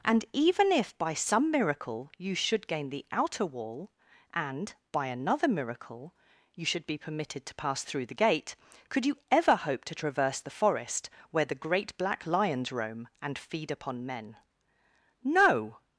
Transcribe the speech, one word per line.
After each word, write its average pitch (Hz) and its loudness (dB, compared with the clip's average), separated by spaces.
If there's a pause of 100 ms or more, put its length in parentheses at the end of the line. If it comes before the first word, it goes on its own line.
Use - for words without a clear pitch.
And 220 4
even 359 4
if, 277 2
by 160 -2
some 262 2
miracle, 143 0
you 185 -4
should 208 0
gain 151 -4
the 139 -8
outer 240 0
wall, 127 -8 (420)
and, 151 -4 (180)
by 139 0
another 151 0
miracle, 127 -4 (420)
you 165 -8
should - -2
be 156 -4
permitted 151 -8
to - -14
pass 139 -4
through 131 -4
the - -12
gate, 202 2 (340)
could 247 0
you 285 0 (120)
ever 311 6
hope 147 -4
to 160 -10
traverse 135 0
the - -12
forest 139 0 (220)
where 156 2
the 147 -4
great 165 -2
black 185 -2
lions 165 2
roam 113 -6 (140)
and 143 -4
feed 156 -8
upon 123 -6
men? 113 -10 (880)
No!" 247 4 (200)